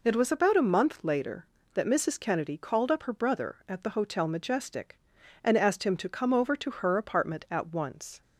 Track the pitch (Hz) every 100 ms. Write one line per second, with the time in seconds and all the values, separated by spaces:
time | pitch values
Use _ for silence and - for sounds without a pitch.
0 | 233 226 254 302 370 403 233 180 302 -
1 | 160 147 131 - - _ _ - 185 285
2 | - - - 175 147 151 - 220 254 311
3 | - 220 233 262 101 - - 185 220 220
4 | 208 202 160 165 - 254 - - - -
5 | _ _ - - - 226 202 190 208 185
6 | 185 - 247 254 247 285 285 - 185 190
7 | - 180 160 156 - 165 165 165 139 -
8 | - - _